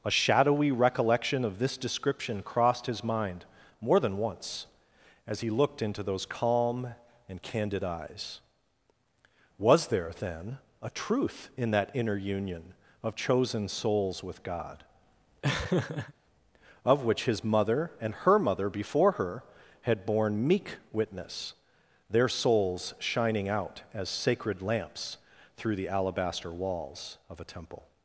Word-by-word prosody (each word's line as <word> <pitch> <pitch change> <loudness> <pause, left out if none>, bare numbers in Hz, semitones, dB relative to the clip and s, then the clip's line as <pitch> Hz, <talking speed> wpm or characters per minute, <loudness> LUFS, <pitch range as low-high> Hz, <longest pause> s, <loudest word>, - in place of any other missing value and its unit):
A - - -2
shadowy 145 +1 +6
recollection 125 +1 +3
of 95 -4 -4
this 130 +1 0
description 125 -3 -2
crossed 120 +3 +2
his 120 -4 -3
mind 105 -7 -3 0.3
more - - +5
than 95 - -1
once, 105 -4 -4 0.6
as 105 -1 -5
he 115 - -2
looked 145 +4 +1
into 105 -2 -3
those 95 -1 -3
calm 120 +2 0 0.3
and 95 -1 -12
candid 105 -4 -3
eyes. 85 -4 -7 1.2
Was - - +7
there, - - -1
then, 100 +11 -7 0.2
a - - -7
truth - - -2
in 120 -3 -1
that 100 -2 +2
inner 115 -5 0
union 95 -3 -5 0.3
of 110 -1 -3
chosen 125 -4 +1
souls 100 -3 -1
with - - -10
God, - - -8 2.0
of 135 +1 +5
which 110 -2 +1
his 115 -4 0
mother 110 +9 +2
and 110 -2 -4
her 190 - +6
mother 100 - +1
before 150 - +3
her 90 -1 -4 0.4
had 110 -5 0
borne 110 +1 +1
meek 185 +4 +2
witness, 105 -5 -4 0.5
their 120 +3 +4
souls 105 -8 +2
shining 110 -4 +1
out 100 -4 -3
as 95 -2 -6
sacred 100 0 -1
lamps 110 +2 -3 0.4
through 110 -2 -1
the 95 - -4
alabaster 95 -3 -2
walls 90 0 -6
of - - -16
a - - -12
temple? - - -15
110 Hz, 135 wpm, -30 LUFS, 95-120 Hz, 2.0 s, Was